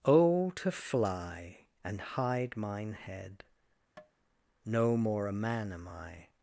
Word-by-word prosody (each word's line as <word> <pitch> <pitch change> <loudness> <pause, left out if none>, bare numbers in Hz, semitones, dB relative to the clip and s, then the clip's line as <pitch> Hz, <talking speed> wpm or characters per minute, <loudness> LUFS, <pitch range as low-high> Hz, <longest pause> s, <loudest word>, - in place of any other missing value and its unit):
Oh, 170 +5 +7
to 190 - -1
fly 90 - -3 0.2
And 100 +2 -6
hide 125 +2 -2
mine 105 0 -5
head! 95 -1 -12 1.2
No 115 +1 +3
more 105 -3 +1
a 100 - -3
man 110 0 -2
am 85 0 -12
I. 85 -1 -14
105 Hz, 120 wpm, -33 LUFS, 95-115 Hz, 1.2 s, Oh